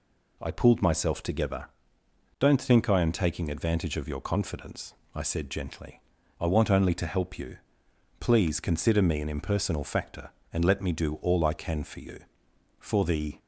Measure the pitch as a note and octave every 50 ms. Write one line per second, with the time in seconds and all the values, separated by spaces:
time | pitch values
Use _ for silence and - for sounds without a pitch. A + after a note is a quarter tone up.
0 | _ _ _ _ _ _ _ _ - E2 E2 - - A#2+ A#2 A#2 G2+ F2+ E2 -
1 | - E2 D2+ - - - D#2 D#2 D2+ C#2 C2+ B1 - - _ _ _ _ _ _
2 | _ _ _ _ _ _ _ _ - C#3+ D3 C3 - - B2+ A#2 - - G2+ F#2
3 | E2+ D#2+ D#2+ - F#2 F2 - - E2+ D2+ D2 D2 - E2 E2+ E2+ - D2+ - D#2+
4 | C#2 D2 C#2 C#2 - - E2 G2+ G2 - - - - - - - - - - _
5 | _ _ _ D#2 D2+ - - E2 D2 C#2 - D#2+ C#2+ C#2 - - - - - _
6 | _ _ _ _ _ _ _ _ F2 E2+ F#2 G#2+ A2+ - G2+ F#2+ G2 F#2 E2+ -
7 | - E2 - F#2 F2+ - - - C#2 B1 - - _ _ _ _ _ _ _ _
8 | _ _ _ _ - - A#2+ A2+ F#2+ D#2+ D2 - - - E2+ - - A2+ G#2 G#2
9 | F#2+ E2+ D#2 D2+ D2+ D#2 D2+ D2+ - - G2+ G2 - - E2 D2+ C#2 - - G2
10 | - - - - - - _ _ _ _ - E2 E2+ F2+ G2 G2 G2+ F#2 D#2+ -
11 | E2 D2+ D2+ - - F2+ F2+ F2 E2 D#2 D#2 - - - D#2+ D2+ D2 - - C#2+
12 | C#2+ - - - - _ _ _ _ _ _ _ _ _ _ _ - - - G#2
13 | F#2 E2 E2+ D#2 D2+ D2+ D2 - _